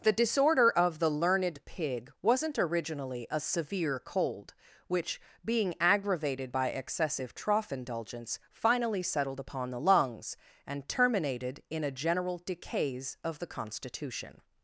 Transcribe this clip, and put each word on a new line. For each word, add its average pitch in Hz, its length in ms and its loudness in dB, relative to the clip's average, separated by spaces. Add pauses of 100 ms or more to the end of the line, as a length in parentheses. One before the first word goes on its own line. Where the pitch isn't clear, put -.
The 220 80 4
disorder 262 600 4
of 175 260 4
the 160 140 2
learned 175 520 0
pig 131 480 -4 (120)
wasn't 262 340 2
originally 147 720 -2
a 151 100 0
severe 156 600 -2
cold, 123 560 -2 (320)
which, - 340 -2 (240)
being 220 340 2
aggravated 165 720 2
by 131 200 0
excessive 135 640 -2
trough 208 360 0
indulgence, 120 800 -6
finally 226 520 0
settled 135 380 0
upon 127 300 -4
the 123 100 -4
lungs, 143 560 4 (320)
and 139 220 -8
terminated 147 840 0
in 156 140 -2
a 143 80 -2
general 175 460 0
decays 151 840 -4
of 160 160 -4
the 170 80 -6
constitution. - 920 -8 (220)